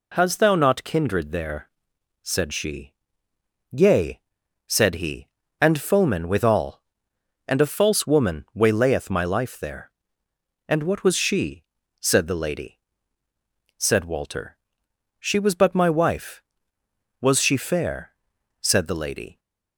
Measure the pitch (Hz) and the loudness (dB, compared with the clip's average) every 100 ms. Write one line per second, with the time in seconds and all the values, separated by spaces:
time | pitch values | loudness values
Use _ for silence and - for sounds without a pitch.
0 | _ - 180 - 214 185 139 131 - 160 | _ 0 0 2 2 4 4 2 -2 -2
1 | 147 95 76 85 78 73 - _ _ _ | 0 -2 -2 -6 -6 -8 -12 _ _ _
2 | _ _ - - 78 - 80 71 64 _ | _ _ -6 -4 -2 -4 -8 -10 -14 _
3 | _ _ _ _ _ _ _ 123 202 131 | _ _ _ _ _ _ _ 2 4 4
4 | 76 - _ _ _ _ _ - 104 85 | 0 -8 _ _ _ _ _ 0 0 0
5 | 85 67 - _ _ _ 156 151 - 202 | -8 -8 -16 _ _ _ 2 2 2 2
6 | 180 87 85 101 117 104 69 - _ _ | 2 0 0 2 2 2 0 -12 _ _
7 | _ _ _ _ - 135 147 - 208 202 | _ _ _ _ -6 0 0 2 2 2
8 | - 151 107 78 - 98 110 107 131 101 | 2 2 2 -2 -10 0 2 4 2 0
9 | - 90 87 101 127 - 76 - - _ | 0 -2 0 -2 -4 -8 -10 -10 -18 _
10 | _ _ _ _ _ _ - 156 151 202 | _ _ _ _ _ _ -4 -4 -2 0
11 | 196 170 - 196 87 69 _ _ _ _ | 2 2 -2 -2 -4 -8 _ _ _ _
12 | - 107 80 87 78 69 65 _ _ _ | 0 0 0 -4 -4 -6 -12 _ _ _
13 | _ _ _ _ _ _ _ _ - 104 | _ _ _ _ _ _ _ _ 0 0
14 | 82 80 71 - - _ _ _ _ _ | 0 -8 -8 -10 -12 _ _ _ _ _
15 | _ _ - 208 202 175 185 185 175 156 | _ _ -4 0 0 2 2 4 2 2
16 | 165 80 - - _ _ _ _ _ _ | 0 -2 -10 -20 _ _ _ _ _ _
17 | _ _ 127 135 - 135 - 175 113 67 | _ _ 0 2 0 -2 -2 -4 -4 -6
18 | - _ _ _ _ _ - - 82 82 | -14 _ _ _ _ _ 0 0 0 -4
19 | 76 65 53 _ _ _ _ | -4 -8 -14 _ _ _ _